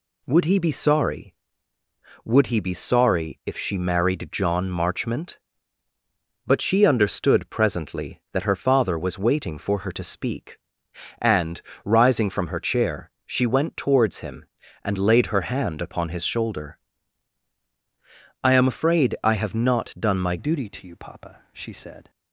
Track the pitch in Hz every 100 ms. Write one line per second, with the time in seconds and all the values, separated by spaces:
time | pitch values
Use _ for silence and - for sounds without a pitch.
0 | _ _ - 156 151 196 160 - 147 151
1 | 92 76 87 _ _ _ _ _ _ _
2 | _ - - 123 139 117 90 90 - 123
3 | 123 87 80 - - - - 95 90 87
4 | 92 90 85 - 92 87 92 87 87 -
5 | 113 120 175 - _ _ _ _ _ _
6 | _ _ _ _ - 135 - 196 196 123
7 | 101 - 139 113 - - 107 90 78 80
8 | 76 - _ 92 98 95 - 135 95 82
9 | 90 90 107 147 95 78 - 101 95 -
10 | 92 - 127 80 - - _ _ _ -
11 | - - 117 98 80 85 - - 98 110
12 | 123 120 104 - 85 85 - 123 101 78
13 | 87 _ - - 123 127 156 - - 135
14 | 110 - 76 64 - _ - - - 95
15 | 101 117 113 101 85 127 107 78 85 -
16 | 85 87 - 117 113 90 73 - _ _
17 | _ _ _ _ _ _ _ _ _ _
18 | _ - - _ 131 131 131 - 160 170
19 | 123 95 110 107 101 113 123 123 - -
20 | 107 95 90 87 139 160 107 - 90 85
21 | - - 87 - _ - - 101 - -
22 | - _ _